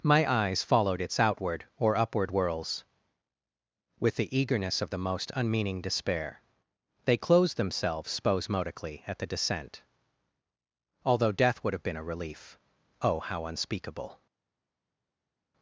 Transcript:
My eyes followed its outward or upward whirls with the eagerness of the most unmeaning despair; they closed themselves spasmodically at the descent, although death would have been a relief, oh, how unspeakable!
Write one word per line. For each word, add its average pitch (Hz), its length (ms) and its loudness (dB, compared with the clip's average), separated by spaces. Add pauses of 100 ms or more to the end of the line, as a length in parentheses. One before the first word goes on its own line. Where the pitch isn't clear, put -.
My 151 260 4
eyes 107 340 0
followed 101 360 2
its 90 200 -2
outward 98 460 0 (120)
or 110 180 4
upward 101 360 0
whirls 87 560 -2 (1120)
with 117 160 2
the 113 220 -2
eagerness 113 440 0
of 92 100 -4
the 95 80 -4
most 92 360 -4
unmeaning 110 480 0
despair; 85 640 -4 (640)
they 123 120 4
closed 175 400 4
themselves 87 540 -2
spasmodically 90 960 -2
at 98 100 -6
the 95 80 -4
descent, 87 560 -6 (1200)
although 117 280 4
death 123 320 2
would 98 100 0
have 87 80 -6
been 80 160 -4
a 78 60 -8
relief, 82 560 -8 (400)
oh, 87 200 2
how 82 260 -6
unspeakable! - 760 -6 (1400)